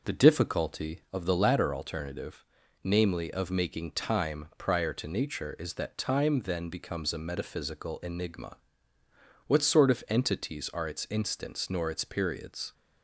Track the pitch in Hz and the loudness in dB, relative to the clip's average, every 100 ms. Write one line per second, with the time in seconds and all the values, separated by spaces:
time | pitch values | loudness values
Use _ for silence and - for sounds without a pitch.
0 | - 90 147 151 127 104 95 - 78 82 | -4 8 8 8 0 0 -2 -4 -6 -6
1 | _ 95 87 90 104 131 78 69 - 80 | _ -4 0 4 4 4 0 -2 -6 -6
2 | 69 - 69 - _ _ _ _ 95 104 | -6 -8 -10 -12 _ _ _ _ 2 4
3 | 107 87 82 92 92 92 90 85 82 - | 4 2 -2 -4 -2 0 0 -4 -6 -6
4 | - 110 80 76 78 _ - 87 82 73 | -2 0 0 -4 -10 _ 0 0 0 -4
5 | 80 90 143 - 76 - 90 - - - | -4 -2 -2 -4 -8 -6 -8 -6 -8 -6
6 | - 135 151 143 - 85 85 85 - 85 | -2 0 2 0 0 -4 -4 -8 -6 -6
7 | 76 80 80 87 - 82 76 78 82 80 | -4 -4 -4 -6 -6 -6 -6 -8 -8 -6
8 | 87 85 90 - 52 - _ _ _ _ | -6 -4 -6 -6 -12 -14 _ _ _ _
9 | _ _ - _ - 147 - 160 135 120 | _ _ -20 _ 0 2 6 8 8 6
10 | - 113 - 95 - 76 - 85 80 - | 2 0 2 -2 -4 -8 -6 -4 -4 -6
11 | - 107 107 - - - - 92 95 80 | -4 -2 -2 -6 -8 -8 -4 -2 -2 -2
12 | - - 92 - - - - _ _ _ | -4 -2 -2 -2 -10 -12 -12 _ _ _